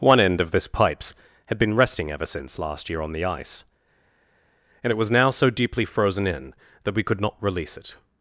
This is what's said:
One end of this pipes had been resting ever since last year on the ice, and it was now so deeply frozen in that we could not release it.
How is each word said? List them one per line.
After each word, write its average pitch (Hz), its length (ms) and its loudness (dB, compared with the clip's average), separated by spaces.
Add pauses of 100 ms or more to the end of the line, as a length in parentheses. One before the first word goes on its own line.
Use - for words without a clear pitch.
One 131 180 8
end 92 220 4
of 85 80 0
this - 180 0
pipes - 460 0 (320)
had 107 140 -6
been 107 160 2
resting 110 360 0
ever 76 140 -6
since 67 320 -8
last 76 320 -8
year 82 120 -4
on 78 100 -6
the 80 120 -6
ice, 87 420 -6 (1160)
and 120 80 0
it 110 60 0
was 110 120 0
now 127 220 4
so 131 180 2
deeply 120 340 0
frozen 101 440 0
in 71 260 -4 (300)
that 104 100 -2
we 107 100 0
could 101 160 -2
not 104 220 -2
release 90 380 -4
it. - 180 -16 (260)